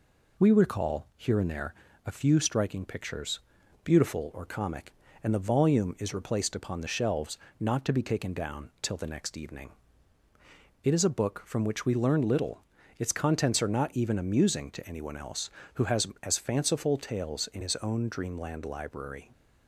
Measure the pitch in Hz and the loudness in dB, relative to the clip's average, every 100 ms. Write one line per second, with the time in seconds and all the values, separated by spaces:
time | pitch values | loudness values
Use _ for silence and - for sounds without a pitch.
0 | _ _ _ _ 202 214 190 98 82 76 | _ _ _ _ 6 8 4 2 -2 -2
1 | - _ - 107 90 76 71 - - _ | -8 _ 0 2 2 -2 -8 -10 -20 _
2 | - - 139 151 - 113 101 98 92 - | -12 0 4 4 4 0 0 -4 -8 -10
3 | - 76 76 - _ _ _ _ - 165 | -8 -8 -8 -8 _ _ _ _ 4 4
4 | 131 90 76 87 87 - 98 76 - _ | 4 -2 -6 -10 -8 -4 -4 -4 -12 _
5 | _ - 110 110 95 123 160 135 95 - | _ -6 -2 0 2 4 6 4 2 -4
6 | 104 95 - 107 - - - 87 80 - | -8 -8 -4 -2 -2 -6 -8 -8 -6 -2
7 | 117 82 76 - - _ 110 127 - 131 | -2 -2 -6 -12 -16 _ -2 0 0 -2
8 | 110 110 95 90 78 73 69 _ - 98 | -2 -4 -4 -6 -6 -8 -14 _ -8 -6
9 | 80 76 - 78 73 69 65 - _ _ | -6 -8 -10 -12 -12 -12 -16 -20 _ _
10 | _ _ _ _ - - _ _ 135 165 | _ _ _ _ -20 -20 _ _ 0 2
11 | 190 131 101 - - 117 107 107 - 123 | 2 2 -2 -2 -6 -2 0 0 0 2
12 | 123 156 110 139 80 - _ _ - _ | 2 2 2 0 0 -8 _ _ -20 _
13 | 117 - 151 160 135 110 107 113 147 127 | -4 0 2 2 2 2 2 2 0 0
14 | 113 104 90 110 196 78 71 - - 82 | 0 0 2 4 4 2 -6 -12 -10 -10
15 | 76 73 67 - - - - - 113 113 | -8 -8 -10 -10 -10 -14 -14 -2 0 2
16 | 95 - 98 - - 127 143 156 151 139 | -2 4 4 4 2 2 2 2 2 2
17 | - 104 80 73 - 98 95 - 110 113 | 0 -2 -2 -4 -6 -6 -4 -2 0 0
18 | 117 - 92 87 82 80 80 71 76 73 | 0 -2 -4 -4 -6 -6 -6 -6 -8 -8
19 | 69 69 - _ _ _ | -10 -10 -14 _ _ _